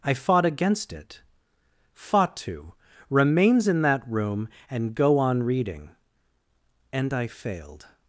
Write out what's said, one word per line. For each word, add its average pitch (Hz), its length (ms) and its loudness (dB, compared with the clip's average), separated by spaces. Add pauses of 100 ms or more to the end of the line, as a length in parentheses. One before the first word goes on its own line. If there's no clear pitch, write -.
I 139 100 -2
fought 175 320 2
against 175 460 -2
it, - 300 -18 (720)
fought - 440 0
to 80 360 -12 (360)
remains 175 580 4
in 165 160 0
that 139 240 0
room 107 420 -2 (200)
and 113 240 -4
go 143 240 4
on 127 240 0
reading. 110 480 -4 (1000)
And 135 200 -4
I 120 160 -4
failed." 78 640 -12 (180)